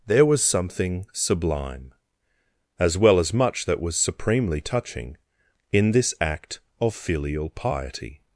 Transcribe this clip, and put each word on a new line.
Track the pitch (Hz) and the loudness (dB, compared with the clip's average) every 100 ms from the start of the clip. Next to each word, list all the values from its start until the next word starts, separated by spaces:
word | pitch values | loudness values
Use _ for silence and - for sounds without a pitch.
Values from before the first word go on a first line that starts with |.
| - | 2
There | 117 | 4
was | 151 147 | 6 4
something | - 95 87 - 92 90 95 | 2 0 -2 -4 -4 -4 -8
sublime, | - - 92 85 73 67 64 64 _ _ _ _ _ _ _ _ _ | -6 -2 0 0 -2 -6 -12 -16 _ _ _ _ _ _ _ _ _
as | 90 92 | 0 6
well | 107 92 | 6 6
as | 82 | 2
much | 117 127 - | 0 0 -2
that | - 85 | -4 -4
was | 85 | -2
supremely | - - - - 120 107 76 | -2 -2 -2 -2 0 0 -4
touching, | - 123 - - 60 76 _ _ _ _ _ | -4 -6 -6 -12 -12 -16 _ _ _ _ _
in | 101 107 | 2 4
this | 117 123 - | 4 2 -2
act | 80 76 - - _ _ | -4 -4 -10 -18 _ _
of | 117 | -4
filial | - - 78 71 73 80 | -2 -4 -4 -2 -4 -6
piety. | - 120 69 67 - 57 69 _ | -6 -6 -4 -8 -12 -14 -16 _